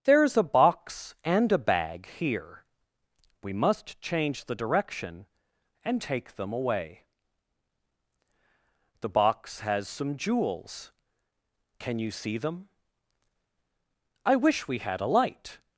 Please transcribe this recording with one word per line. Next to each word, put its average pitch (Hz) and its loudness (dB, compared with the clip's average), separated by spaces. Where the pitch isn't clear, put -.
There's 294 6
a 226 6
box - 2
and 202 2
a 185 2
bag 87 -2
here; 95 -6
we 98 -6
must 131 -2
change 156 -4
the 120 -6
direction, 107 -4
and 240 -2
take - -6
them 101 -6
away. 107 -4
The 113 -6
box 107 2
has 104 -2
some 143 -6
jewels. 151 -4
Can 117 -6
you 110 -4
see 110 -6
them? 170 -6
I 262 4
wish 285 2
we 123 -2
had 95 -6
a 101 -2
light.' 190 0